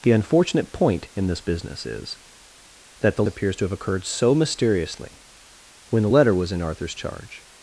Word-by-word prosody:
The 120 - +6
unfortunate 155 - +3
point - - +1
in 95 -1 -1
this 90 -1 -3
business 85 0 -6
is, - - -9 0.8
that - - +3
the - - +1
appears 95 -1 -2
to 100 - -2
have 100 - -3
occurred 95 -1 -4
so 120 +7 +3
mysteriously, 120 - -1 0.7
when 110 -1 +2
the 105 - +1
letter 135 -3 +7
was 90 0 -1
in 85 -2 -3
Arthur's 80 -1 -6
charge." - - -11
100 Hz, 175 wpm, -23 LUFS, 90-120 Hz, 0.8 s, letter